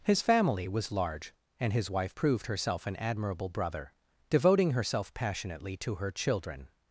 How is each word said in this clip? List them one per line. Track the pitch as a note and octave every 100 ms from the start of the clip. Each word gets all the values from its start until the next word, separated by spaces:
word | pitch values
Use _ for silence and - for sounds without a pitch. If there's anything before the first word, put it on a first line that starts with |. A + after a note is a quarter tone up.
His | - G3+
family | - A#3 F#3+ F#2+ F2+
was | G#2+ -
large, | G2+ E2+ D#2 - _ _ _
and | A#2
his | A2+ G2
wife | F#2+ F#2
proved | - D3+ A#2+ -
herself | G2+ - F2 -
an | F#2+
admirable | A2 G#2+ G#2 F2 F#2+
brother, | F#2+ F2 D#2+ D2 _ _ _ _
devoting | D3 E3+ F#3+ F3
herself | B2 G#2 G#2+ G2
passionately | - A2+ F#2+ F#2+ D#2+ G2 F#2+
to | -
her | F#2+ G2
children. | - - G#2 E2+ C#2 C2+ _ _